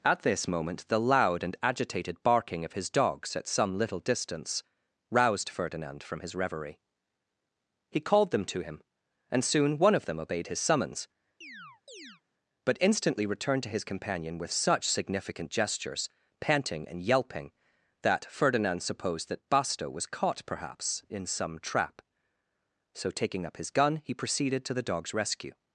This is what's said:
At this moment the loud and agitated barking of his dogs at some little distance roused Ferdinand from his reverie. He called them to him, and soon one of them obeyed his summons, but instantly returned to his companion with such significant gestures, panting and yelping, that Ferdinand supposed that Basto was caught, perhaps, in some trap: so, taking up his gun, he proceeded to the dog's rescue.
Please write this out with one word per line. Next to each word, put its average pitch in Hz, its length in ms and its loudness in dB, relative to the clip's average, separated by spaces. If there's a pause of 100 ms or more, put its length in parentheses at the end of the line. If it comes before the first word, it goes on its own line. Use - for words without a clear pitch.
At 156 200 4
this 107 240 2
moment 87 400 -2
the 110 120 2
loud 117 440 4
and 90 180 -4
agitated 95 600 -2
barking 113 420 4
of - 80 -10
his 92 160 -4
dogs 104 460 0
at - 120 -6
some 98 300 0
little 101 220 0
distance - 640 -2 (480)
roused 117 380 4
Ferdinand 78 520 -6
from 82 200 -8
his 85 120 -10
reverie. 80 460 -4 (1080)
He 160 100 -2
called 208 320 4
them 104 140 2
to - 160 -4
him, 80 200 -8 (480)
and 127 140 2
soon 147 340 2
one 196 160 6
of 156 120 0
them 80 140 -4
obeyed 85 280 -4
his - 120 -6
summons, 107 480 0 (1600)
but 127 160 2
instantly 175 440 2
returned 127 380 0
to 110 60 -8
his 101 160 -4
companion 87 520 -6
with 82 140 -6
such - 380 2
significant 92 600 -2
gestures, - 600 -4 (300)
panting 135 480 0
and 87 140 -10
yelping, 90 500 0 (520)
that 98 220 2
Ferdinand 107 580 2
supposed - 460 -4
that - 200 -6
Basto 135 420 2
was 80 160 -6
caught, - 380 -2
perhaps, - 640 -6
in 98 160 -6
some 82 320 -4
trap: - 460 -4 (920)
so, - 160 -4
taking 95 340 -4
up 80 140 -8
his 82 140 -10
gun, 147 320 4
he 127 100 -6
proceeded 127 520 -2
to 127 100 -4
the 123 80 -2
dog's 85 320 -4
rescue. 110 380 -2 (220)